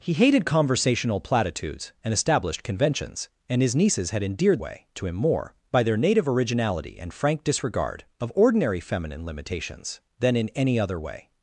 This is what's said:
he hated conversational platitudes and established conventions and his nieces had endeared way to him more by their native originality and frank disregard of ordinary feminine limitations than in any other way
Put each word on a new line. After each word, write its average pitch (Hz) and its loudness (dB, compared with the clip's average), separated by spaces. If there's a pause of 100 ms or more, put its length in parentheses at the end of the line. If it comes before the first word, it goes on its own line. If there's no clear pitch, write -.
he 175 -2
hated 247 4
conversational 127 2
platitudes 90 -2 (100)
and 113 -2
established 101 0
conventions 117 -2 (180)
and 123 0
his 123 2
nieces 147 2
had 107 -2
endeared 113 2
way 73 -10
to - -8
him 85 -4
more 117 -2 (160)
by 123 4
their 110 2
native 175 2
originality 117 -2
and 87 -10
frank 151 -2
disregard 87 -4 (160)
of 120 -6
ordinary 196 4
feminine 80 -6
limitations 78 -8 (200)
than 123 2
in 110 0
any 131 2
other 92 -2
way 76 -12 (120)